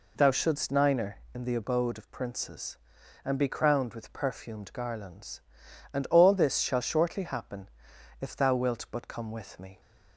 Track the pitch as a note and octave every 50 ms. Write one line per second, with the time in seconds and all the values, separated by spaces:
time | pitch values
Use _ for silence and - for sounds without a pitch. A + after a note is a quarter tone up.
0 | _ _ _ - C#3+ C#3 C3 - - E3 D3 - - - C#3 C#3+ C#3+ C#3+ C#3 B2
1 | G#2+ G2+ - - - - - B2+ B2 B2 A#2+ A#2 G#2 - B2 B2 B2 A#2+ G#2 G#2+
2 | - _ - - B2+ B2 A#2+ - - - E2+ - - - - _ _ - - -
3 | - - - - _ C#3 C#3 C3 C#3+ C3+ - - - D3+ D3 C#3 B2+ A#2+ A2 A#2
4 | - - - - - C3+ - - - A#2+ A2 G#2+ G2+ - - B2 B2 A#2+ A#2 A2
5 | G#2 F#2 E2+ G2+ - - - - _ _ - - - - - - - - - C#3
6 | C3+ - E3 E3+ F3 F#3+ G3+ F#3 E3 C3+ - - - - C#3 B2 B2 - - D#3
7 | E3+ E3+ - G3+ F3 - - A#2+ - - G#2 G2 F#2+ - - - - - - -
8 | - - - - D3 - - - C#3 C3+ C3 B2 B2+ B2 A#2+ - - _ - A#2
9 | - - - - A2+ A2 A2 A2+ G2 - - - F#2+ F#2+ F#2+ - _ _ _ _
10 | _ - _